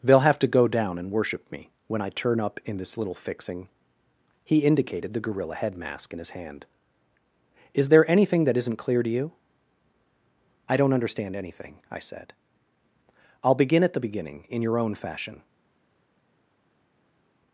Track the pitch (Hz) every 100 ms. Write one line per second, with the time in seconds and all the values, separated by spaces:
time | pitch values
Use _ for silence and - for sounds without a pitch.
0 | 123 135 147 143 127 127 120 117 104 87
1 | 92 107 104 - _ 71 - _ _ 110
2 | 98 - 123 117 104 - - 101 92 -
3 | 104 90 - 85 - 90 92 _ _ _
4 | _ _ _ _ - 156 147 147 127 92
5 | 92 110 110 95 82 80 110 92 78 71
6 | - 82 82 92 82 71 - _ _ _
7 | _ _ _ _ _ _ _ - 139 156
8 | 156 180 190 170 147 120 120 113 - 123
9 | 117 117 156 _ _ _ _ _ _ _
10 | _ _ _ _ _ _ - 131 139 131
11 | 117 - 101 98 90 - 71 73 _ -
12 | - - - _ _ _ _ _ _ _
13 | _ _ _ _ 127 131 135 165 180 156
14 | 120 101 76 76 - 117 113 117 113 101
15 | 90 78 - 71 _ _ _ _ _ _
16 | _ _ _ _ _ _ _ _ _ _
17 | _ _ _ _ _